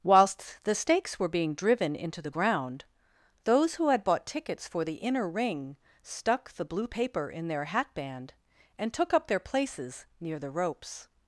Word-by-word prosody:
Whilst 195 +1 +6
the 215 - +2
stakes 325 - +2
were 185 - +2
being 165 -2 0
driven 180 -1 +2
into 170 +1 -7
the 150 -2 -7
ground, 150 - 0 0.6
those 280 +9 +5
who 325 -3 +1
had 255 -7 +4
bought 175 -3 +2
tickets 305 +1 -6
for 170 -2 -2
the 160 0 -4
inner 240 - -1
ring 165 - -3 0.3
stuck 235 +3 -1
the 175 - -5
blue 180 +9 -3
paper 240 - -2
in 165 0 -7
their 145 -2 -2
hatband, 145 - -4 0.4
and 220 +3 -3
took 345 +1 0
up 320 -1 +5
their 195 -3 +1
places 265 - -4
near 160 -2 -6
the 140 -1 -8
ropes. 170 -1 -4
185 Hz, 175 wpm, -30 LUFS, 155-245 Hz, 0.6 s, Whilst